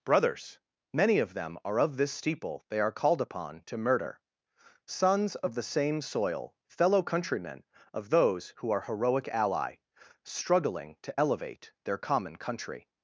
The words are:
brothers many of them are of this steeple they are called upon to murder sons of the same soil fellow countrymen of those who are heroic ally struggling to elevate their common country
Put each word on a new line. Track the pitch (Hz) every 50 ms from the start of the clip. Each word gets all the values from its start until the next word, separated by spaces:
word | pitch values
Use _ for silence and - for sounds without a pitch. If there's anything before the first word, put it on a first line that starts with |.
| _
brothers | - 139 165 165 101 69 - - - - _ _ _ _ _ _ _
many | - 143 185 226 214 156
of | 113 101 95
them | 98 85 80 85 - _
are | 95 104 113
of | 143 160 139
this | 127 139 143
steeple | - - - 156 165 - - 87 76 71 _ _
they | 107 107
are | 104 110
called | - - - 147 170 -
upon | 117 _ - 92 82 76 80 78 _
to | - 120
murder | 113 110 120 131 107 85 64 - _ _ _ _ _ _ _ _ _ _ - _ _ _
sons | - - - 190 185 196 196 208 202 - -
of | - 127 113
the | 120 113
same | - - 151 143 147 151 156
soil | 139 - - 120 104 92 82 69 60 - _ _ _ _
fellow | - - 170 190 202 196
countrymen | 175 - - 175 175 - 131 101 87 80 67 - _ _ _ - - _ -
of | 113 101 107
those | 143 170 147 113 95 90 - - -
who | - - 117
are | 104 98
heroic | - - 113 104 117 127 127 135 131 -
ally | - 113 110 101 92 78 67 62 - _ _ _ _ _ - - - _ _
struggling | - - - - - 175 180 151 123 92 82 73 78 78 _
to | - - -
elevate | - 151 147 117 - 82 67 58 _ - - _ _ _
their | 104 101
common | 98 - - 143 123 98 80 80
country | - - - 120 110 - - 73 67 _ _ _ _